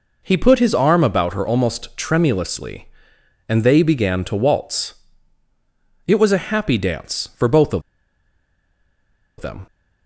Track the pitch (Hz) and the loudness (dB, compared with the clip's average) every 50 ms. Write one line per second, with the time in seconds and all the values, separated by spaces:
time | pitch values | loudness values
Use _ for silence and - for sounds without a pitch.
0 | _ _ _ _ _ - 190 165 - 233 262 254 247 220 - 104 131 151 170 175 | _ _ _ _ _ -2 -2 2 4 4 4 4 4 0 2 2 2 4 4 4
1 | 156 113 90 95 87 87 92 101 98 - 117 127 127 117 - - - - - - | 2 2 2 0 -2 -2 -4 -4 -2 -2 0 0 0 0 -2 -6 -14 -14 -12 -12
2 | - - 156 165 170 147 110 92 85 - - - - 57 50 - - - _ _ | -4 -2 0 2 2 2 0 0 -4 -6 -8 -10 -10 -12 -12 -14 -18 -20 _ _
3 | _ _ _ _ _ _ _ _ _ - 113 113 107 123 143 160 175 156 156 123 | _ _ _ _ _ _ _ _ _ -2 -2 2 4 4 4 4 4 2 2 0
4 | 107 92 92 92 87 - 110 101 113 143 135 - - - - - - - - _ | 0 -2 0 -2 -4 -4 -4 -2 0 0 0 0 -4 -8 -10 -10 -10 -10 -16 _
5 | _ _ _ _ _ _ _ _ _ _ _ _ _ _ _ _ _ _ _ _ | _ _ _ _ _ _ _ _ _ _ _ _ _ _ _ _ _ _ _ _
6 | _ - 202 196 220 202 196 175 - - 214 214 208 - 123 104 92 92 80 62 | _ 0 2 2 4 2 2 -2 -2 -4 -6 -4 -2 -2 -2 -2 -2 -4 -6 -6
7 | - - - - - - _ _ 127 120 131 156 147 - - 85 - _ _ _ | -10 -12 -10 -10 -10 -12 _ _ -2 2 2 2 2 2 -2 -8 -8 _ _ _
8 | _ _ _ _ _ _ _ _ _ _ _ _ _ _ _ _ _ _ _ _ | _ _ _ _ _ _ _ _ _ _ _ _ _ _ _ _ _ _ _ _
9 | _ _ _ _ _ _ _ - - 69 53 - 95 _ _ _ _ _ _ _ | _ _ _ _ _ _ _ -14 -14 -14 -12 -14 -18 _ _ _ _ _ _ _
10 | _ | _